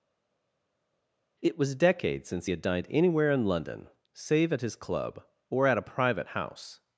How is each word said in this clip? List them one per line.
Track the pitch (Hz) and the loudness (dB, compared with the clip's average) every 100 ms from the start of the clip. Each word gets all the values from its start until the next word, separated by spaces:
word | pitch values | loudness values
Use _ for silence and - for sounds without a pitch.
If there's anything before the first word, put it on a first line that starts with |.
| _ _ _ _ _ _ _ _ _ _ _ _ _ _ | _ _ _ _ _ _ _ _ _ _ _ _ _ _
It | 165 - | -2 0
was | 139 135 | -2 4
decades | 175 185 87 69 - | 2 4 -2 -4 -6
since | 90 | -6
he | 92 | -4
had | 85 | -2
dined | 92 90 90 | 0 -2 0
anywhere | 143 180 156 151 | 2 4 4 2
in | 139 | 2
London | 104 87 67 55 - _ _ | 2 0 -2 -12 -14 _ _
save | - - 156 165 | -20 0 2 2
at | 139 | 0
his | 117 - | -4 -8
Club | - 82 58 - _ _ _ | -4 -4 -4 -10 _ _ _
or | 127 135 | 2 4
at | 110 | 2
a | |
private | - - 127 95 - | 0 0 0 0 -4
house. | 104 73 - - - _ | -6 -6 -10 -18 -20 _